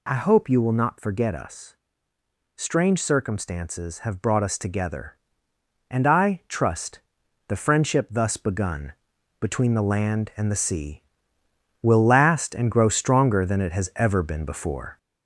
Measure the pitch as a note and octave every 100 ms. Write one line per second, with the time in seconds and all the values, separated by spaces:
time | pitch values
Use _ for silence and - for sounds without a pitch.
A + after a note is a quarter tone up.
0 | - C3 F3+ A3 E3+ B2 A#2 A2+ A#2 -
1 | A2 G2 A2+ D2+ - - - _ _ _
2 | _ _ _ _ _ - - E3 F#3 F#3
3 | - C#3+ A#2+ G#2 - F2 E2+ - E2+ -
4 | A#2 F#2 A2+ G#2+ G2+ - F#2+ F#2+ F2+ D2+
5 | - _ _ _ _ _ _ _ _ B2+
6 | C3+ E3 G3+ F#3 _ - A2 E2 - -
7 | _ _ _ _ - G2 - D3+ D3 D3
8 | A#2 G#2+ A2+ - G#2+ F#2+ F#2+ D2+ C#2+ -
9 | _ _ _ _ A2 - B2 A2+ G2+ G2+
10 | G#2+ G#2+ G#2+ - G#2+ G2+ - F2 D2 D2
11 | _ _ _ _ _ _ _ _ A2+ A2+
12 | A2 B2+ D3+ D#3+ - - A#2+ A#2 A2 -
13 | - C3 C3+ G2+ F#2 G2 F#2 F2+ F#2 -
14 | A2+ F#2+ D#2+ D#2 D2 D2 E2+ C2+ B1 -
15 | _ _